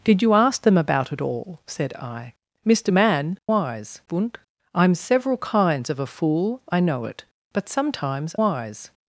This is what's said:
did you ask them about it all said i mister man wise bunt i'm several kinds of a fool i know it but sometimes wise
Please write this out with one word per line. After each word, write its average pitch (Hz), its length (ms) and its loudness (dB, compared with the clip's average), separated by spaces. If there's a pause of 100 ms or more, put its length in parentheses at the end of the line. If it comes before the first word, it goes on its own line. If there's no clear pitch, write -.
did 208 200 4
you 226 100 4
ask 240 300 2
them 190 160 6
about 143 340 0
it 143 80 -8
all 139 460 -8
said - 260 -6
i 120 400 -12 (320)
mister 220 260 4
man 180 560 2
wise 131 600 -2
bunt 202 300 -4 (380)
i'm 180 180 4
several 254 460 0
kinds 165 500 0
of 135 100 -4
a 139 60 -2
fool 170 560 -2 (100)
i 180 100 2
know 139 240 0
it - 200 -12 (260)
but - 160 -6
sometimes 156 680 -4
wise 131 540 -4 (200)